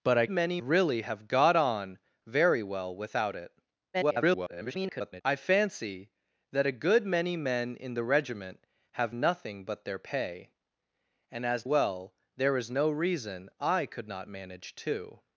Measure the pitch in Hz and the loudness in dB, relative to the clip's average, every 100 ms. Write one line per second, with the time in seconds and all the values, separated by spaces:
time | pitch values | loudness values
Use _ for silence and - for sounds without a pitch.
0 | 131 120 117 185 170 175 123 170 175 117 | 6 4 4 2 0 -2 2 2 4 0
1 | 110 107 107 131 151 170 139 107 95 92 | -2 -8 0 6 6 6 4 0 -6 -12
2 | _ _ - 127 175 135 101 95 92 92 | _ _ -4 2 4 4 0 -4 -4 -6
3 | 107 123 104 92 87 _ _ _ _ 185 | -4 0 0 -4 -12 _ _ _ _ 0
4 | 151 131 156 185 180 87 113 175 190 - | 2 4 4 2 -2 -6 -6 -4 -6 -6
5 | - 90 135 139 - 196 208 - 107 95 | -8 -2 -2 -2 2 4 4 -2 -8 -8
6 | 101 _ _ _ _ 135 139 123 156 226 | -14 _ _ _ _ 0 0 0 2 2
7 | 202 175 175 170 139 123 120 123 127 120 | 2 0 0 -2 0 0 -2 -6 -6 -4
8 | 117 143 131 107 95 - _ _ _ - | 2 2 2 -8 -10 -14 _ _ _ -4
9 | 117 120 151 175 113 101 95 104 - 95 | -2 2 0 0 -8 -10 -8 -6 -6 -8
10 | - 139 110 90 101 _ _ _ _ _ | -4 -4 -4 -8 -16 _ _ _ _ _
11 | _ _ _ 123 123 120 127 147 113 92 | _ _ _ -4 -2 -2 2 2 2 -2
12 | 95 _ _ - 139 131 113 127 156 151 | -10 _ _ 0 2 2 -2 0 0 0
13 | 175 170 107 92 92 _ 147 185 147 - | 0 -2 -4 -10 -12 _ -2 0 -2 -8
14 | 107 95 95 98 92 92 - - - 117 | -8 -8 -8 -10 -10 -12 -14 -10 -4 -4
15 | 90 - _ | -6 -16 _